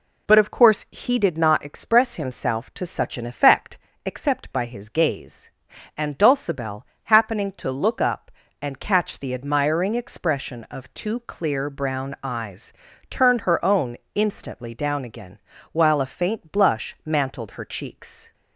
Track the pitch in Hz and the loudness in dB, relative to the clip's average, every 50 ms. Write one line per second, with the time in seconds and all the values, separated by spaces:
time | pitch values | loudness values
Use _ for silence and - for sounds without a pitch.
0 | _ _ _ _ _ - 214 214 202 - - - 247 220 214 - - _ - - | _ _ _ _ _ 4 6 6 6 2 4 6 6 6 6 4 -2 _ -12 -10
1 | - - 247 233 202 185 151 160 160 156 156 - - 147 - - - _ 226 240 | -4 -2 0 2 2 0 2 2 4 4 4 2 0 -6 -6 -6 -2 _ 4 4
2 | 262 - - - 147 131 - - - 131 113 113 - - _ - 185 - - - | 4 4 -2 -2 -2 -2 -2 0 0 0 0 0 -4 -8 _ -4 -2 0 0 0
3 | 127 - - 131 113 120 - - 294 262 - - _ - - - _ _ _ _ | 0 -2 -2 -6 -6 -8 -2 4 6 6 6 4 _ -16 -18 -18 _ _ _ _
4 | _ 190 _ - - 294 262 - - - - 131 123 117 123 101 104 104 _ 160 | _ -6 _ -2 -2 -2 -2 -2 -6 -6 -4 -4 -4 -4 -8 -12 -12 -4 _ 2
5 | 160 135 104 85 71 69 - - - - _ _ _ _ - - - - _ - | 2 2 0 -4 -8 -10 -10 -10 -10 -12 _ _ _ _ -20 -20 -20 -16 _ -6
6 | 151 147 143 _ 202 233 285 - - - 151 131 117 107 104 107 _ _ _ _ | -4 -4 0 _ 6 6 6 4 0 -4 -4 -4 -6 -8 -8 -10 _ _ _ _
7 | _ - 220 220 226 - 226 214 202 196 190 - - 139 131 135 156 214 233 - | _ 4 4 4 4 2 -4 -4 -4 -4 -6 -6 -6 -4 -2 0 0 -2 0 0
8 | 160 123 110 - _ - - _ _ _ _ _ - 143 139 - - - 208 180 | -2 -2 -2 -4 _ -20 -20 _ _ _ _ _ -8 -8 -8 -8 -4 0 0 0
9 | 170 - - - - 131 127 123 127 143 147 143 143 151 156 165 180 202 226 240 | 0 -2 -8 -6 -6 -6 -6 -6 -4 -2 0 0 2 2 0 0 -2 -2 -2 -4
10 | 233 - - - - 170 147 131 - - 127 117 - _ - 135 - - _ - | -4 -4 -8 -2 -2 -2 -2 -2 -4 -8 -10 -12 -12 _ -12 -12 -12 -8 _ -6
11 | - 214 220 240 _ - - - 170 151 143 139 139 147 139 - 139 135 131 131 | -4 -4 -4 -4 _ -12 -10 -4 -4 -2 -2 -2 -4 -6 -4 -4 -4 -2 -2 -4
12 | 135 139 139 _ - 131 123 117 113 104 92 92 - - _ _ - - - _ | -4 -6 -8 _ -8 -6 -6 -6 -6 -8 -10 -10 -12 -12 _ _ -20 -20 -20 _
13 | _ _ - - 262 247 247 226 - 185 170 - - 185 208 180 135 120 120 - | _ _ 0 2 4 4 4 2 2 0 0 2 2 2 2 2 2 -2 -6 -12
14 | _ _ _ 208 214 214 - - - 131 101 _ 117 117 117 - 147 147 147 143 | _ _ _ 0 0 0 -2 -4 -8 -10 -10 _ -10 -12 -6 -4 -4 -2 -2 -4
15 | 131 117 - 117 101 90 95 _ _ _ - - - _ _ 160 165 156 151 147 | -4 -8 -10 -12 -14 -14 -16 _ _ _ -20 -20 -20 _ _ 2 4 4 4 2
16 | 135 - - - 180 185 226 - _ 160 - 202 202 151 113 110 - - - _ | 0 -2 -2 -2 -2 -2 -2 -4 _ -4 2 4 4 4 4 0 -6 -10 -12 _
17 | _ 156 156 147 139 120 - - 113 - - - 107 _ - - 147 123 - _ | _ -2 0 0 0 -2 -4 -8 -10 -10 -8 -12 -10 _ -8 -8 -8 -10 -10 _
18 | - - - - - - _ _ _ _ _ | -8 -6 -6 -6 -8 -10 _ _ _ _ _